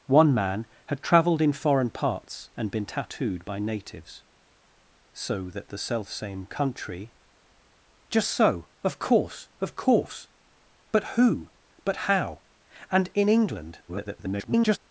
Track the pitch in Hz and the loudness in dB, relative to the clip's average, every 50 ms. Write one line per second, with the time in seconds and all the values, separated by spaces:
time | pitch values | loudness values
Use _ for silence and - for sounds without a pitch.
0 | _ - 131 147 160 151 131 110 98 95 95 104 113 _ _ _ _ - 151 139 | _ 4 6 6 6 6 4 4 2 0 -2 -4 -6 _ _ _ _ -6 -6 -6
1 | - - 180 170 156 175 170 151 156 151 143 - - 156 139 135 127 120 - - | 0 4 4 4 6 4 2 2 2 2 0 0 2 2 2 4 2 0 -2 -2
2 | - 131 101 - - - - - - - _ - 110 101 - 110 104 - - 143 | -2 0 -2 -2 -8 -14 -18 -18 -18 -16 _ -6 -4 -2 -2 -4 -6 -4 -6 -8
3 | - - - - 139 110 92 87 - - 98 101 104 110 110 104 - - - 85 | -8 -8 -6 -4 -4 -4 -4 -4 -6 -8 -6 -4 -4 -4 -4 -6 -8 -12 -16 -16
4 | 80 - - - _ _ _ _ _ _ _ _ _ _ _ _ _ _ _ _ | -16 -18 -20 -20 _ _ _ _ _ _ _ _ _ _ _ _ _ _ _ _
5 | _ _ _ - - - 113 98 95 92 90 101 - _ 104 - - - 123 117 | _ _ _ -12 -6 -6 -4 -4 -4 -6 -8 -10 -10 _ -12 -10 -6 -4 -4 -6
6 | 101 - - - 110 101 98 95 92 - - - 143 135 123 - - - 92 87 | -6 -8 -10 -10 -10 -8 -8 -10 -10 -10 -4 -4 -2 -4 -4 -6 -10 -10 -10 -10
7 | 104 120 _ _ _ _ _ _ _ _ _ _ _ _ _ _ _ _ _ _ | -10 -14 _ _ _ _ _ _ _ _ _ _ _ _ _ _ _ _ _ _
8 | _ _ - 226 - - - - 233 170 101 85 82 _ _ _ - 185 - _ | _ _ 0 0 0 0 2 4 4 4 4 0 -6 _ _ _ -4 -4 -4 _
9 | - - 254 190 - 92 - - - _ _ _ 196 165 - - - 262 254 175 | 0 2 4 4 2 0 -8 -16 -18 _ _ _ -6 -6 -6 -2 2 4 4 4
10 | - - - - - _ _ _ _ _ _ _ _ _ _ _ _ _ - 220 | 2 -2 -12 -16 -18 _ _ _ _ _ _ _ _ _ _ _ _ _ -2 0
11 | - - - - 247 233 151 85 80 - _ _ _ _ _ _ _ 202 185 - | 0 0 2 4 4 4 4 0 -6 -14 _ _ _ _ _ _ _ -4 -4 -2
12 | - - 202 185 139 87 78 - _ _ _ _ _ _ - - - _ 185 190 | 0 0 2 2 0 -2 -6 -12 _ _ _ _ _ _ -20 -20 -8 _ 2 2
13 | 185 180 _ 202 202 208 220 226 226 175 117 90 78 82 82 - _ - 87 87 | 2 2 _ 2 4 4 4 4 4 0 -2 -6 -8 -12 -14 -16 _ -8 -8 -6
14 | 87 104 101 - - 95 98 101 - - 233 233 233 214 208 - _ _ | -6 -8 -10 -6 -4 -4 -4 -4 -2 0 2 2 4 2 0 0 _ _